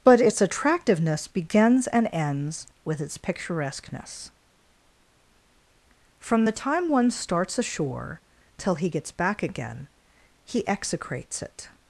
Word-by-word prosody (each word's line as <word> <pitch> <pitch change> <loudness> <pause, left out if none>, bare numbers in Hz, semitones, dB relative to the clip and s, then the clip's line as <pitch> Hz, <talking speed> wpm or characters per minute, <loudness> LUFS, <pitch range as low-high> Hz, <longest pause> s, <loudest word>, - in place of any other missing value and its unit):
But 250 -2 +11
its 225 -3 +4
attractiveness 195 - +2
begins 220 +8 +4
and 235 -2 +2
ends 145 -3 -3 0.2
with 155 0 -4
its 150 - -7
picturesqueness. 160 -6 -7 1.9
From 225 -2 +3
the 220 - +2
time 320 +8 -1
one 250 -5 +4
starts 185 -5 -2
ashore 245 0 -4 0.4
till 185 -4 0
he 185 +1 -2
gets 160 -3 -5
back 185 +4 -1
again, 135 -4 -7 0.6
he - - -3
execrates - - -4
it. - - -13
190 Hz, 115 wpm, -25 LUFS, 160-235 Hz, 1.9 s, But